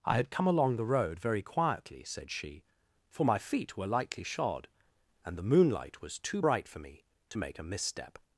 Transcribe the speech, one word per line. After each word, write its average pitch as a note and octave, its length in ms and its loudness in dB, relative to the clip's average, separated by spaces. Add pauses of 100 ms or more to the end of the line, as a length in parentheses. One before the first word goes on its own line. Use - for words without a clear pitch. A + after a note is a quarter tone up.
"I - 120 2
had B2 160 2
come F#3 160 2
along C#3+ 300 4
the A2+ 140 0
road F#2 280 2
very A2 240 0
quietly," C3 600 -2
said - 280 -10
she, D2+ 320 -8 (440)
"for - 160 -2
my A2+ 140 6
feet - 400 -4
were G2 80 -4
lightly A2+ 380 -2
shod, F#2+ 440 -2 (560)
and F2 140 -6
the F#2 140 -2
moonlight C3 500 4
was - 160 -10
too - 240 -4
bright D3 320 2
for D#2+ 120 -14
me D2 260 -18 (240)
to A2 80 -4
make D#2 240 -4
a D#2+ 40 -8
misstep. - 540 -6 (200)